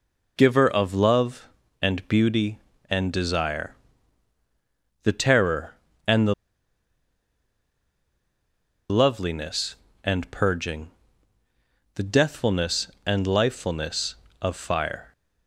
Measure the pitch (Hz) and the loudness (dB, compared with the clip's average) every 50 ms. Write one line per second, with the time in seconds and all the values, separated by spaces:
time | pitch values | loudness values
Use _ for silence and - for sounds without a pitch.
0 | _ _ _ _ _ _ _ - 135 131 123 135 135 127 - 101 101 87 95 98 | _ _ _ _ _ _ _ 4 4 6 6 4 4 4 4 0 0 0 2 2
1 | 101 107 120 123 123 120 123 - - - _ _ _ _ _ _ - 98 95 92 | 4 4 4 2 0 -2 -6 -14 -20 -20 _ _ _ _ _ _ -2 -2 -2 -2
2 | - _ 107 110 110 113 110 113 107 104 107 - _ _ _ _ _ _ 95 95 | -2 _ 2 2 2 2 2 0 -2 -2 -6 -12 _ _ _ _ _ _ -2 -2
3 | 95 92 85 92 90 85 87 85 80 78 73 78 80 - - _ _ _ _ _ | -2 -2 -2 -4 -4 -2 -2 -2 -2 -4 -6 -6 -10 -12 -16 _ _ _ _ _
4 | _ _ _ _ _ _ _ _ _ _ _ _ _ _ _ _ _ _ _ _ | _ _ _ _ _ _ _ _ _ _ _ _ _ _ _ _ _ _ _ _
5 | _ 107 98 - - 131 135 120 98 87 80 76 - - - _ _ _ _ _ | _ -2 -2 0 2 4 4 4 4 2 0 -4 -6 -12 -20 _ _ _ _ _
6 | _ - 113 110 110 104 101 _ _ _ _ _ _ _ _ _ _ _ _ _ | _ 0 2 4 4 2 0 _ _ _ _ _ _ _ _ _ _ _ _ _
7 | _ _ _ _ _ _ _ _ _ _ _ _ _ _ _ _ _ _ _ _ | _ _ _ _ _ _ _ _ _ _ _ _ _ _ _ _ _ _ _ _
8 | _ _ _ _ _ _ _ _ _ _ _ _ _ _ _ _ _ - 98 110 | _ _ _ _ _ _ _ _ _ _ _ _ _ _ _ _ _ -2 2 4
9 | 131 139 120 104 92 87 80 78 73 76 - - - - - _ _ _ _ _ | 4 2 2 -2 -4 -4 -4 -4 -8 -8 -6 -8 -8 -8 -12 _ _ _ _ _
10 | - 101 95 90 85 - - - 104 98 90 85 - 90 78 78 78 80 _ _ | -4 -2 -2 -2 -4 -6 -2 0 0 0 0 -2 -4 -8 -8 -10 -12 -16 _ _
11 | _ _ _ _ _ _ _ _ _ _ _ _ _ _ _ _ _ _ _ - | _ _ _ _ _ _ _ _ _ _ _ _ _ _ _ _ _ _ _ -8
12 | 98 98 - 135 151 151 - - - 113 95 90 85 82 - - - - _ _ | -8 0 2 2 2 2 -2 -2 -2 0 0 0 -2 -2 -4 -6 -6 -8 _ _
13 | _ 101 101 98 92 95 95 104 113 131 - - - 95 85 80 76 76 - - | _ -2 -2 0 0 0 2 2 2 0 -2 -4 -6 -6 -4 -4 -6 -6 -6 -6
14 | - - - - _ _ _ _ - 92 87 - - - 87 80 76 78 - - | -8 -8 -10 -12 _ _ _ _ -6 -6 -6 -6 -4 -4 -2 -2 -2 -4 -8 -10
15 | - - _ _ _ _ _ _ _ | -14 -20 _ _ _ _ _ _ _